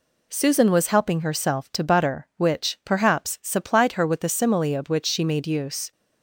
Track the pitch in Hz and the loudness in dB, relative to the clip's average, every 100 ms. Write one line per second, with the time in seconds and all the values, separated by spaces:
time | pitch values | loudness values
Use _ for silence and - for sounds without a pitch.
0 | _ _ _ - 285 285 220 175 - 208 | _ _ _ 0 2 4 4 4 4 0
1 | 208 165 160 156 165 135 - - 151 175 | 2 -2 -2 -2 -2 -4 -6 -6 2 2
2 | 151 151 - _ 170 151 - - - 190 | 2 -4 -14 _ 0 0 -6 -8 -4 0
3 | 214 156 - - - 196 - 220 247 - | 2 0 -4 -10 -6 -6 0 2 2 0
4 | 165 165 165 - 233 190 151 139 139 160 | 0 0 -2 0 0 2 0 -2 -2 -2
5 | - - 160 151 151 156 139 - - _ | -2 -2 0 -2 -2 -4 -4 -8 -10 _
6 | _ _ | _ _